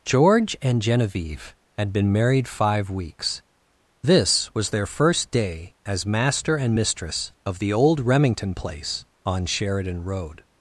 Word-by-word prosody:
George 195 - +4
and 125 -3 +1
Genevieve 100 - -2 0.2
had 100 -2 -3
been 100 -1 +2
married 120 +4 +3
five 105 -3 0
weeks; 95 -5 -5 0.6
this - - +5
was 110 -3 -1
their 100 -2 -1
first 165 +1 +1
day 90 -7 -3
as 100 -1 -4
master 130 +8 +1
and 120 -6 0
mistress 105 -7 -2
of 100 -2 -4
the 100 +2 -2
old 145 +6 +4
Remington 120 -6 +2
place 95 - -7 0.2
on 90 -1 -2
Sheridan 95 -3 -3
Road. 90 -4 -8
105 Hz, 140 wpm, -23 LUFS, 95-125 Hz, 0.6 s, this